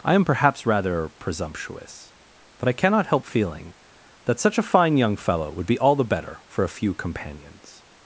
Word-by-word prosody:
I 175 - +4
am 195 -1 +5
perhaps 145 -3 +2
rather 95 -7 0
presumptuous, - - -10 0.4
but 125 - -4
I 125 - +4
cannot 190 - +3
help 150 -3 +1
feeling 85 -7 -4 0.5
that 120 -1 0
such 210 +2 +2
a 230 - +3
fine 170 -7 +4
young 110 -6 +2
fellow 80 -6 -2
would 90 +2 -8
be 120 +6 +1
all 140 +2 +5
the 135 -2 +1
better - - -5
for - - -2
a - - -2
few - - -3
companions." 75 -1 -12
120 Hz, 185 wpm, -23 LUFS, -, 0.5 s, am